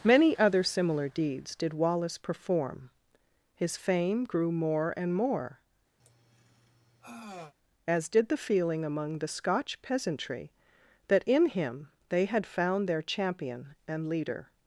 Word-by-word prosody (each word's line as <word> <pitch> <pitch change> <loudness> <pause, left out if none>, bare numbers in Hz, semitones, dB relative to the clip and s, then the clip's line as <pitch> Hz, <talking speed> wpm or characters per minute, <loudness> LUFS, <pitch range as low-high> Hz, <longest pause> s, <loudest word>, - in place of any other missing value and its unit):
Many 265 +9 +8
other 200 -3 +6
similar 165 -6 +1
deeds 145 -2 -3
did 160 -1 -3
Wallace 170 +1 0
perform; 160 -7 -3 0.6
his 170 -2 -2
fame 190 +5 +1
grew 170 -8 0
more 160 0 0
and 175 0 -1
more, 240 +8 -1 2.2
as 165 -1 0
did 225 +3 +4
the 310 - +1
feeling 170 - 0
among 150 +1 -4
the 155 - -3
Scotch 185 - -2
peasantry 255 -1 -4 0.6
that 195 -2 +5
in 290 +8 +6
him 150 - -3 0.2
they 180 +2 +3
had 220 -2 0
found 190 +3 0
their 165 -3 0
champion 155 - -4
and 155 0 -4
leader. 160 -1 -4
170 Hz, 125 wpm, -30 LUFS, 155-195 Hz, 2.2 s, Many